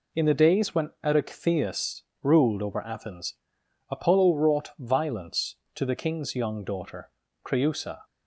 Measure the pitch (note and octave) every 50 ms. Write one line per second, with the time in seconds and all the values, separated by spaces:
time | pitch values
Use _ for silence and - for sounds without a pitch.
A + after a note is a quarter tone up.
0 | _ _ _ E3 D#3 D3+ D3 C3 D#3 D#3+ F3+ G#3 G#3 - - E3 D3+ D3 _ _
1 | - D3+ D3+ D3+ C#3 - - - - E3+ E3+ D#3+ A#2 F#2+ - - - - - -
2 | _ _ _ _ - C3+ D#3+ E3 C#3 A#2 G#2 F#2+ G2+ G#2 G#2 G#2+ G2+ A2 A2+ G#2+
3 | - G#2+ F#2 F2 F#2 - - _ _ _ _ _ _ _ _ _ _ _ - -
4 | - E3+ F#3 G3 F#3+ F3+ E3 C#3+ D#3 D#3 D3 D3 - - - - B2+ A2+ B2+ C#3+
5 | D#3+ D#3 B2+ F#2+ F2 E2 - - - - - _ _ _ _ - C3+ B2 B2+ -
6 | - D#3+ E3 E3 C#3+ - - B2+ A#2 A2 A2 G#2+ G2 G2+ G2+ F#2 F2+ - - F#2
7 | F2 _ _ _ _ _ _ _ _ - C#3 B2 C3+ D#3 D3+ - - G2 D#2+ -
8 | - _ _ _ _